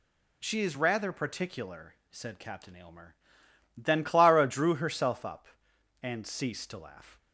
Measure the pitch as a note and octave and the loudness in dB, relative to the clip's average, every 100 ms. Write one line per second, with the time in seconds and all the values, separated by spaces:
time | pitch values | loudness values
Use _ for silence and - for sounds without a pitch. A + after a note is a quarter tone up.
0 | _ _ _ _ - A3 G3 D3 E3 G#3 | _ _ _ _ -6 -2 -2 2 2 2
1 | G3+ - D3 - F3+ - G2 E2+ D#2+ _ | -2 -4 -6 -4 -6 -6 -10 -12 -16 _
2 | _ - A#2+ G2 A#2 F#2+ - F2+ F2 E2+ | _ -12 -12 -12 -12 -14 -14 -20 -18 -18
3 | E2+ _ _ _ _ _ _ - A#2+ D#3 | -20 _ _ _ _ _ _ -6 0 0
4 | D3+ E3+ E3+ D#3+ C3+ C3 E3 D3+ D#3 - | 4 8 8 8 4 2 0 0 -2 0
5 | C3 A#2 G#2 D2+ - _ _ _ _ _ | -2 -2 -8 -12 -18 _ _ _ _ _
6 | B2+ A#2+ G2+ - C3 G2+ - G2+ D2+ C#2+ | -8 -8 -10 -6 -6 -6 -12 -14 -16 -18
7 | - - _ | -20 -20 _